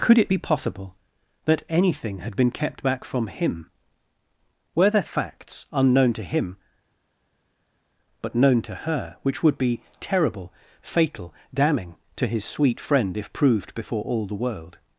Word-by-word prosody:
Could 235 0 +8
it 215 -3 +4
be 190 0 +2
possible 95 - -3 0.5
that 160 0 +2
anything 160 - +1
had 100 +2 -8
been 125 -1 +4
kept 150 -2 -4
back 130 -1 +1
from 120 -4 -2
him? 90 - -3 1.1
Were 190 +5 +5
there 210 -3 +3
facts - - -6
unknown 130 -2 +5
to 110 - -7
him, 90 +1 -2 1.6
but - - -6
known 125 -1 +5
to - - -9
her, 160 -4 -4
which 135 -1 -1
would 155 -4 +4
be 120 -2 0 0.2
terrible, 120 - -1 0.3
fatal, 130 - -1 0.2
damning 140 - +1 0.2
to 125 - +1
his 110 -2 -2
sweet 135 -1 +1
friend 125 -11 +1
if 105 -1 -6
proved 125 -9 +2
before 115 -1 -4
all 110 -3 -2
the 105 - -5
world? 100 -7 -5
125 Hz, 150 wpm, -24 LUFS, 105-150 Hz, 1.6 s, Could